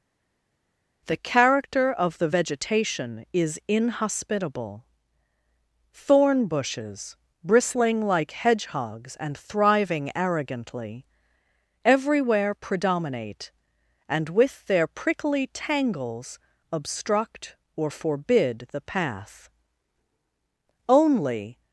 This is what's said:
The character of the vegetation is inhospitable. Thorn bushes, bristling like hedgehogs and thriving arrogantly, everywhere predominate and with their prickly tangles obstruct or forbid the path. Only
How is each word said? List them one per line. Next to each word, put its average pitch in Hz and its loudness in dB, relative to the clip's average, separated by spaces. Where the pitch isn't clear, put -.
The 160 -2
character 262 2
of 170 -2
the 165 0
vegetation 151 -2
is 160 0
inhospitable. 202 -4
Thorn 277 4
bushes, 120 -6
bristling 226 2
like 175 0
hedgehogs 127 -2
and 147 -6
thriving 202 0
arrogantly, 127 -6
everywhere 247 4
predominate 165 -4
and 156 -2
with 226 2
their 175 2
prickly 285 -2
tangles 156 -4
obstruct - -4
or 156 -2
forbid 143 0
the - -6
path. 120 -6
Only 165 4